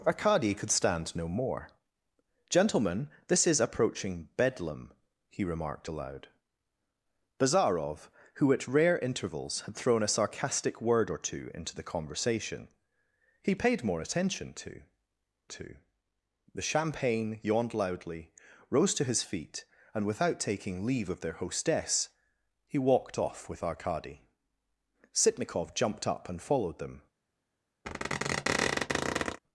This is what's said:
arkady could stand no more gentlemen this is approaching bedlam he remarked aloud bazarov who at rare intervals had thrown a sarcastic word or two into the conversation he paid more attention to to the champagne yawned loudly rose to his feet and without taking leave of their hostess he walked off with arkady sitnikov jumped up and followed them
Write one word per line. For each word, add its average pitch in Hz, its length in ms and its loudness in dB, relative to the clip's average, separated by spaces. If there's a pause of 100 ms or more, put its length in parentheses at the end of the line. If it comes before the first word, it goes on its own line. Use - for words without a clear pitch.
arkady 151 500 4
could - 160 -4
stand 85 440 2
no 82 120 -2
more 92 420 -2 (800)
gentlemen 143 600 4 (160)
this - 180 4
is 151 160 4
approaching 95 720 0
bedlam 82 580 0 (360)
he - 140 -4
remarked 82 440 -4
aloud 69 440 -8 (1080)
bazarov 107 720 2 (280)
who 135 180 4
at - 120 0
rare 156 340 4
intervals 78 640 -4
had - 140 -10
thrown 117 260 2
a 104 60 0
sarcastic - 720 -2
word 113 300 2
or 78 80 -2
two 69 360 -8
into - 220 -10
the - 80 -10
conversation 82 880 -4 (720)
he 202 120 2
paid 240 300 2
more 87 160 0
attention 120 540 -4
to - 300 -14 (640)
to - 320 -14 (760)
the 95 80 -8
champagne 117 840 0
yawned 110 300 2
loudly 87 580 -4 (380)
rose 156 240 4
to 151 100 -2
his 120 180 0
feet - 440 -8 (280)
and 104 120 0
without 156 340 0
taking 98 460 -4
leave 117 240 -2
of 87 100 -4
their 80 220 -6
hostess - 680 -2 (580)
he - 120 -2
walked 131 400 4
off - 320 -4
with 85 120 -8
arkady 78 680 -6 (840)
sitnikov - 640 0
jumped 113 340 0
up - 220 -2
and 87 120 -6
followed 104 360 0
them 67 240 -10 (2500)